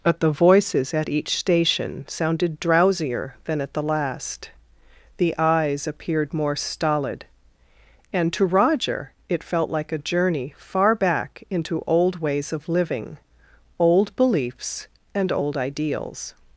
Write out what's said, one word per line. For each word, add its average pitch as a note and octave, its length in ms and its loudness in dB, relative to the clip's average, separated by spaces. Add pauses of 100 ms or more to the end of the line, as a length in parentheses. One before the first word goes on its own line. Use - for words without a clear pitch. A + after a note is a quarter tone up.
But E3+ 160 2
the D#3+ 120 2
voices E3+ 640 4
at D#3 160 -2
each - 280 -4
station D#3+ 680 0
sounded E3 520 -2
drowsier E3 760 2 (100)
than D3+ 160 -2
at C#3 120 -6
the D3+ 100 -2
last, D3 680 -4 (680)
the F3 200 0
eyes D#3+ 480 0
appeared D#3 480 -4
more D3 220 -2
stolid, D3 720 -2 (880)
and E3+ 200 2
to G3 120 2
Roger F#3+ 680 0 (160)
it F3 160 -2
felt E3 260 -2
like D#3 220 -4
a D#3+ 60 -4
journey E3+ 600 -2
far G3+ 380 2
back E3 540 -2
into E3 360 -2
old F3 360 2
ways C#3+ 320 -2
of D3+ 160 -8
living, D#3+ 480 -2 (600)
old F3 380 4
beliefs E3+ 720 -2 (260)
and F#3 180 0
old C#3+ 260 -2
ideals. C#3+ 760 -4 (220)